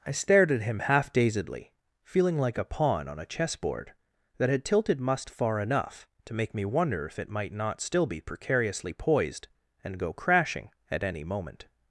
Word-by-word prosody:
I - - -5
stared 190 +4 +6
at 125 -6 +1
him 110 -1 -3
half 140 +4 +3
dazedly, 115 -5 0 0.3
feeling 180 -3 +2
like 125 -5 0
a - - -1
pawn 70 - 0
on 75 +1 -10
a 80 - -9
chessboard 165 -1 -4 0.4
that 125 - +2
had 135 0 +1
tilted 210 -8 +3
must 130 +1 -2
far 110 -3 -1
enough 105 - -2 0.2
to - - -12
make 110 0 -3
me 105 -3 -3
wonder 100 - 0
if - - -11
it - - -7
might 105 -2 -5
not 105 0 -4
still 175 -1 +2
be 85 - -7
precariously - - -2
poised - - 0 0.4
and 95 -2 -9
go - - -3
crashing 180 -3 +2 0.2
at - - -3
any 90 -6 -4
moment. 95 +1 -8
120 Hz, 185 wpm, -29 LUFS, 100-145 Hz, 0.4 s, stared